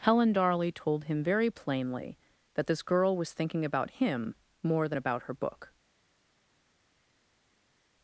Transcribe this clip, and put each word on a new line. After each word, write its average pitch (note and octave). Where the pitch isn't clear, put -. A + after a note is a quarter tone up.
Helen A3+
Darley F3+
told D3+
him D3+
very G#3+
plainly B2+
that D3
this D#3+
girl F#3
was E3+
thinking D#3+
about C#3+
him B2
more D#3+
than D3
about B2+
her C3
book. -